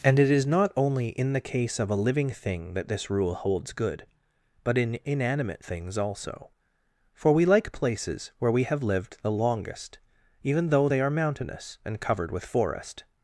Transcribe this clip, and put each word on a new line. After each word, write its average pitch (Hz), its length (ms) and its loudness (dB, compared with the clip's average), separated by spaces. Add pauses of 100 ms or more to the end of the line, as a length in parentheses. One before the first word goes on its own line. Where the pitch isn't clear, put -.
And 135 140 6
it 139 140 6
is 139 160 4
not 185 280 2
only 131 340 0
in 135 240 -2
the 131 80 0
case - 380 -4
of 98 120 0
a 104 40 2
living 127 360 0
thing 90 420 -6
that 90 140 -4
this - 220 -4
rule 95 260 0
holds 95 360 -2
good, 92 340 -4 (580)
but 120 140 0
in 117 280 0
inanimate 135 580 -2
things 90 340 -6
also; - 520 -6 (640)
for - 180 4
we 165 140 6
like 202 260 4
places - 680 -4
where 120 120 2
we 123 120 4
have 147 180 -2
lived 98 400 0
the 107 100 0
longest, 110 680 -2 (420)
even 160 280 0
though 143 200 6
they 135 140 2
are 139 80 0
mountainous 151 760 -4
and 110 160 -6
covered 98 320 -2
with 90 140 -6
forest. - 580 -2 (200)